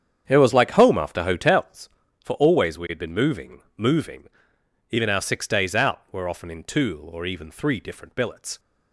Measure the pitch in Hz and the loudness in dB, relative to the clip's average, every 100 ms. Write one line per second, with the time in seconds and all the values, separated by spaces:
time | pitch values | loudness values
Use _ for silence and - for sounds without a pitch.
0 | _ _ - 139 127 127 120 - 247 107 | _ _ 2 6 6 6 4 6 6 4
1 | 76 - 87 90 151 185 - - - _ | -2 -4 -2 0 2 2 0 -20 -20 _
2 | _ _ - - 151 180 85 80 85 85 | _ _ -10 2 4 4 0 -4 -10 -8
3 | 80 87 147 110 64 - _ - 113 160 | -6 -2 -2 -2 -12 -20 _ -4 -2 -2
4 | 107 67 - _ _ _ _ _ _ 113 | -4 -16 -20 _ _ _ _ _ _ -4
5 | 110 98 - 123 - 104 92 104 131 - | -2 -2 -4 -8 -4 -4 -2 0 -2 -4
6 | _ 95 90 85 85 82 - 151 123 78 | _ -8 -8 -8 -12 -14 -6 -4 -4 -6
7 | 78 85 87 85 80 - 147 135 - - | -14 -10 -8 -8 -14 -6 -4 -4 -8 -16
8 | - - 113 - - - _ _ _ | -12 -6 -6 -6 -16 -16 _ _ _